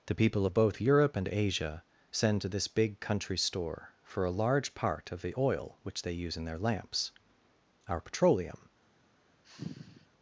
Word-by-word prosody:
The - - -1
people 110 -3 +3
of 95 - +1
both 110 -3 +4
Europe 145 +2 +6
and 100 -1 -1
Asia 90 -5 -1 0.3
send 105 -3 +2
to 100 - -3
this 100 +1 -1
big 110 -1 0
country 100 -3 -3
store - - -2
for 95 - -3
a 90 - 0
large 120 +8 +1
part - - -3
of 90 0 -8
the 90 - -6
oil 135 0 -1
which - - -5
they 90 - -5
use 85 -2 -5
in 80 - -6
their 80 0 -7
lamps. 110 -2 -1 0.8
Our - - -3
petroleum - - +2
100 Hz, 165 wpm, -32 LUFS, 90-110 Hz, 0.8 s, Europe